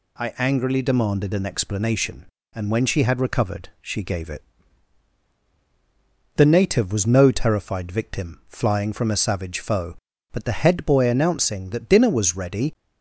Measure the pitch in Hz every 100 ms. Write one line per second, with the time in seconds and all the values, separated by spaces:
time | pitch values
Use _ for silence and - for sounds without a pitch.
0 | _ - 120 - 127 135 131 135 131 127
1 | 107 98 98 101 98 - - 98 113 110
2 | - - - _ _ 113 104 113 127 160
3 | 120 123 131 - 92 87 - _ - 107
4 | 92 87 80 73 _ _ _ _ _ _
5 | _ _ _ _ _ _ _ _ _ _
6 | _ _ _ - 147 170 190 - 92 104
7 | 101 127 139 - 117 104 - 95 87 95
8 | - - 87 78 _ - 113 104 104 101
9 | 113 104 - 98 92 - - 104 85 -
10 | _ _ _ 117 110 107 156 175 - 139
11 | 123 123 165 170 - 98 95 120 113 202
12 | 247 135 98 92 90 98 147 - _ _